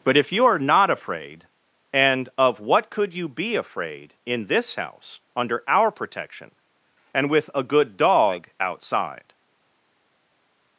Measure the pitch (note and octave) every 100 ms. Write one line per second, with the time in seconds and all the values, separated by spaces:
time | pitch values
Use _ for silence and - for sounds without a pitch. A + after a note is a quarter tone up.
0 | C3 C#3 C#3 F#3+ B3 F#3 C3+ E3+ F#3+ D3
1 | - E2+ C#2+ D#2+ _ _ _ _ _ C#3
2 | C3+ C3 B2 - C3 A2 G#2+ F#3+ A3+ -
3 | G#3 E3+ E3 B2+ G#3+ G3 - G2 E2 D2
4 | C#2+ _ - B2 G2 F#3+ A#3+ - F2 -
5 | - - _ - A#2+ A#2 - E3+ A3 -
6 | A2 G2 D#2 - - _ _ _ _ _
7 | _ C3+ C#3+ D3+ - C#3 B2 D3 C#3 F#2+
8 | D#3+ F3 G#2+ F2+ - _ F#2 E2 - A2+
9 | E2 B1+ _ _ _ _ _ _ _ _
10 | _ _ _ _ _ _ _